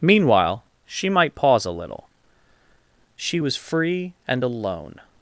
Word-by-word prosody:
Meanwhile 200 +5 +5 0.2
she 190 - -3
might 175 -6 +3
pause 130 -8 +4
a 90 - -5
little. 85 0 -12 1.1
She 170 - -3
was 140 -4 -1
free 175 +4 -3
and 125 0 0
alone. 115 -6 -6
150 Hz, 125 wpm, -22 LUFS, 120-175 Hz, 1.1 s, Meanwhile